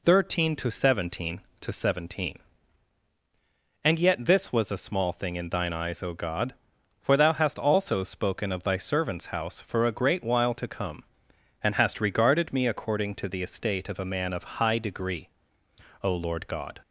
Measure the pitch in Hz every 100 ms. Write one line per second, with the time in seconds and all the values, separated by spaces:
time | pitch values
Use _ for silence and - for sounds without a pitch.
0 | - 190 190 - 160 151 123 - 135 117
1 | 87 - 85 90 _ _ - - 107 90
2 | 85 - 90 - _ _ _ _ _ _
3 | _ _ _ _ _ _ _ _ 151 160
4 | 175 180 120 185 - 120 104 98 - 98
5 | 92 - 92 87 87 90 87 82 85 85
6 | 87 82 82 82 123 - _ _ _ _
7 | - 139 156 160 156 - 143 180 - 98
8 | 95 - 101 92 98 92 101 95 - 147
9 | 143 90 - 85 82 - - 117 117 110
10 | 127 180 113 120 120 117 117 - 92 78
11 | _ _ _ _ _ _ 104 104 110 -
12 | 107 95 117 147 165 135 127 - - 107
13 | 104 101 95 92 90 - 110 95 - 95
14 | 95 95 92 90 - - 113 113 110 92
15 | 92 87 - _ _ _ _ _ - -
16 | 98 90 85 82 - 80 73 - -